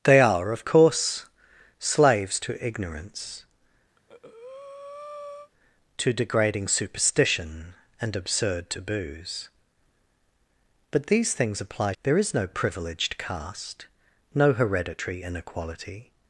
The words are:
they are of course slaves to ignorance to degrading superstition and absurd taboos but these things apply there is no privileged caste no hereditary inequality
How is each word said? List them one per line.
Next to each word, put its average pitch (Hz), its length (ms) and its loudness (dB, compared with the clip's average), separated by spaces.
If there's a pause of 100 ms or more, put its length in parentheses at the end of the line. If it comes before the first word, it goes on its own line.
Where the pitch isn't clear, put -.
they 135 160 10
are 101 320 4
of 117 140 -8
course - 600 4 (500)
slaves 117 640 4
to - 240 -8
ignorance 92 800 -8 (2500)
to 127 160 -2
degrading 107 560 -2
superstition 85 1040 -2 (260)
and 110 140 -4
absurd 92 540 -4
taboos 90 800 -8 (1400)
but 143 140 0
these 226 260 2
things 107 260 0
apply 101 440 -2
there 143 160 2
is 208 160 0
no 104 140 0
privileged 85 680 -4
caste - 680 -10 (480)
no 143 180 6
hereditary 92 720 -2
inequality 90 920 -10 (180)